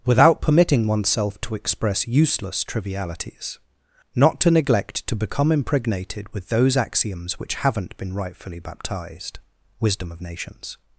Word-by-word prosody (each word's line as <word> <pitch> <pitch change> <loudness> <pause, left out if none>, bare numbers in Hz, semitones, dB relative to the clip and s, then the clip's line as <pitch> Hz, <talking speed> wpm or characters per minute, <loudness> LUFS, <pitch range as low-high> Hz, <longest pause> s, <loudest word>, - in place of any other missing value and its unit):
"Without 130 +6 +7
permitting 150 -7 +4
oneself 105 -2 +1
to 110 - -5
express 105 -1 -1
useless 115 -8 +2
trivialities, 95 -5 -6 0.6
not 145 +6 +5
to 170 - +6
neglect 140 -11 +2
to 120 - -1
become 140 +8 0
impregnated 115 -8 -2
with 100 -5 -8
those 125 +3 +3
axioms 95 -8 0
which - - -4
haven't 115 -10 -2
been 95 -1 -8
rightfully 90 -2 -8
baptized, 80 -1 -9 0.4
'wisdom 95 -5 -1
of 85 0 -14
nations.' 85 -1 -10
110 Hz, 130 wpm, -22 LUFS, 95-130 Hz, 0.6 s, Without